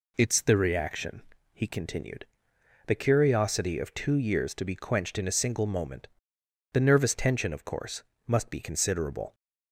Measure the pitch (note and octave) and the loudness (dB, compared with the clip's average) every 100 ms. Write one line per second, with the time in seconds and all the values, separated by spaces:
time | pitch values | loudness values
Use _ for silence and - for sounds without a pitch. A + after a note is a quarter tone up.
0 | _ - A2+ - - G#2 F#2 F2 D2+ - | _ 0 2 2 4 4 4 2 -2 -6
1 | - - - - _ _ G#2+ - G2+ E2+ | -10 -12 -20 -20 _ _ -6 -4 -6 -8
2 | - - - _ _ _ _ _ - - | -8 -14 -16 _ _ _ _ _ -4 0
3 | C3+ C#3 D3 A2+ G#2 - F2 D#2+ - - | 4 4 6 4 2 0 -2 -4 -6 -6
4 | - C#3+ A2+ F2 C2 - F#2 F#2 - A2+ | 0 0 2 0 0 -4 -6 -6 -2 -2
5 | F2 - F#2 - B2 A2 G#2+ F#2 D2 B1+ | -2 -4 -2 0 -2 -2 -2 -2 -4 -10
6 | - _ _ _ _ _ _ C3 C3+ C#3+ | -16 _ _ _ _ _ _ 2 6 6
7 | C3 - C3 B2 F#2+ D#2 - - - - | 4 2 0 0 -4 -6 -6 -8 -6 -12
8 | _ _ - A#2 - - - D#2+ - E2+ | _ _ -2 0 0 -10 -6 -2 0 0
9 | D2+ A#1 G#1 _ _ _ _ | -2 -4 -10 _ _ _ _